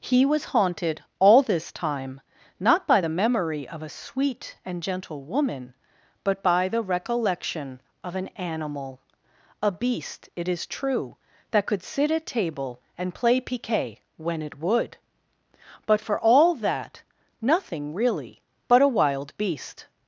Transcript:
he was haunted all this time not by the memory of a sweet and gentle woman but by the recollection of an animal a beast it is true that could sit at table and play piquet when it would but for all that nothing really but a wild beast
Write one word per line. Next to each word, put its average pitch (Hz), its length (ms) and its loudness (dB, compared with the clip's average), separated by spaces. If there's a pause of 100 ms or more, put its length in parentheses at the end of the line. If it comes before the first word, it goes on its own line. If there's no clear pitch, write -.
he 254 220 4
was 302 200 0
haunted 180 580 0 (160)
all 214 240 8
this 175 280 -2
time 135 500 -6 (380)
not 240 280 2
by 226 140 4
the 170 100 0
memory 170 580 0
of 156 160 -10
a 156 60 -10
sweet - 760 -6
and 180 160 -6
gentle 170 440 -6
woman 151 480 -2 (500)
but 196 180 -2
by 180 280 2
the 226 120 0
recollection 180 1000 -4 (240)
of 175 100 -8
an 190 140 -4
animal 151 720 -6 (600)
a 208 120 0
beast 226 640 -6
it 175 100 -4
is 175 200 -4
true 202 500 -4 (340)
that 208 160 2
could 190 160 -2
sit 294 300 0
at - 140 -2
table 139 540 -4 (160)
and 185 160 -4
play 247 280 2
piquet 202 580 -4 (160)
when 160 260 -4
it 143 200 -10
would 185 380 -2 (880)
but 214 140 4
for - 180 -2
all 285 380 6
that 175 480 -4 (380)
nothing 180 520 -2
really 175 480 -2 (280)
but 247 120 8
a 277 140 4
wild 143 420 0
beast - 520 -4 (180)